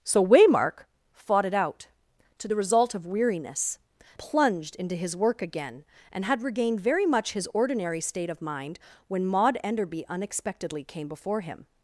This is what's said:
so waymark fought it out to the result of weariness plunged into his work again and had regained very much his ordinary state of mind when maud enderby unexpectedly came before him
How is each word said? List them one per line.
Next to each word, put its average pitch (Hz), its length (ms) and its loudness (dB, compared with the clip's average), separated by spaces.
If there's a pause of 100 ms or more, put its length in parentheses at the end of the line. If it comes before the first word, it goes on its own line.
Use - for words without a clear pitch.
so 196 220 2
waymark 190 600 6 (260)
fought 202 340 0
it 185 80 -4
out 190 340 -2 (520)
to - 80 -12
the 208 100 -2
result 226 380 2
of 175 120 -8
weariness 190 720 -2 (360)
plunged 208 640 0
into 180 200 -4
his 170 200 -6
work 220 260 0
again 147 420 -8 (280)
and 190 140 -6
had 240 160 0
regained 233 380 -2
very 311 260 0
much 254 280 0
his 185 200 -4
ordinary 202 460 0
state 175 300 -6
of 160 120 -10
mind 151 380 -8 (280)
when 185 180 -2
maud 208 360 2
enderby 196 460 -4
unexpectedly 175 760 -6
came 151 240 -10
before 190 320 -6
him 151 260 -12 (180)